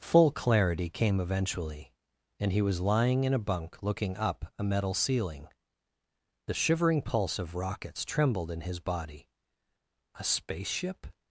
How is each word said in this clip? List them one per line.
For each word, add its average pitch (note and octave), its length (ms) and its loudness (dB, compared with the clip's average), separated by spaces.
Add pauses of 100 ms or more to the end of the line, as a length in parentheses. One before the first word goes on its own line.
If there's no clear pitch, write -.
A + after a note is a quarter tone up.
Full E3 300 6
clarity F2+ 580 2
came G2 320 2
eventually, F2 720 -2 (440)
and G2+ 140 0
he G2+ 100 2
was G2 200 0
lying A#2 420 2
in C3+ 100 2
a C3 60 2
bunk F2+ 420 -4
looking G2 360 -2
up G#2 420 -4
a G2+ 40 -2
metal G2 300 0
ceiling. F2 540 -2 (1000)
The A2 60 -4
shivering E3 480 2
pulse - 380 -2
of F2 160 -6
rockets F#2 480 -6
trembled G2 480 0
in E2 100 -6
his F2 200 -6
body. D#2+ 480 -6 (880)
A - 100 -10
spaceship? - 840 -4 (240)